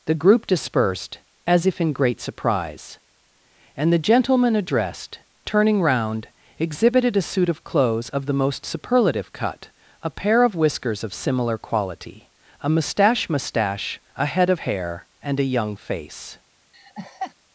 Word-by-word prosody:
The 160 - +1
group 200 +9 +5
dispersed, 125 - -1 0.3
as 175 +1 +3
if 190 - 0
in 160 -3 +1
great 125 -3 0
surprise, - - -4 0.8
and 160 +5 +2
the 170 - +4
gentleman 245 +4 +4
addressed, 205 -4 -3 0.3
turning 210 0 +3
round, 115 - 0 0.3
exhibited 235 +10 +2
a 200 - +4
suit 180 0 0
of 165 -2 -3
clothes 120 -6 0
of 140 +3 -4
the 140 - -1
most 135 0 -1
superlative 180 - 0
cut, - - -7 0.3
a 165 - -3
pair 215 - +2
of 245 -5 +3
whiskers 130 -9 -1
of 110 - -6
similar 120 -4 -2
quality, 100 -6 -6 0.3
a 145 - -2
moustache 200 +9 +3
moustache, 110 -9 -2
a - - -1
head 180 +5 +2
of 185 -2 +2
hair, 85 - -5 0.2
and 140 -1 -2
a 135 -1 0
young 110 -4 -1
face. - - -9
155 Hz, 145 wpm, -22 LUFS, 125-195 Hz, 0.8 s, group